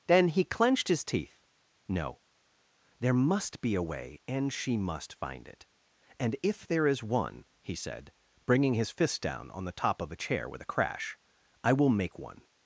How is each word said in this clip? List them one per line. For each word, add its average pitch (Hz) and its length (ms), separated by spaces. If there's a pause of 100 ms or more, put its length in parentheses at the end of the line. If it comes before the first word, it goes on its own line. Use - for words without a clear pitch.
Then 180 220
he 180 140
clenched 247 440
his 165 160
teeth. - 360 (480)
No. 78 320 (800)
There 123 140
must 151 480
be 113 140
a 90 80
way 69 440
and 135 240
she 123 260
must 87 360
find 64 340
it: - 180 (540)
"And 117 240
if - 240
there 160 200
is 139 140
one," 110 440 (160)
he 90 140
said, 65 360 (340)
bringing 131 280
his 113 180
fist - 300
down 67 300
on 92 140
the 90 60
top - 300
of 78 100
a 82 40
chair 80 320
with 65 140
a - 40
crash, - 520 (460)
"I 120 100
will 139 160
make 101 300
one." 58 220 (240)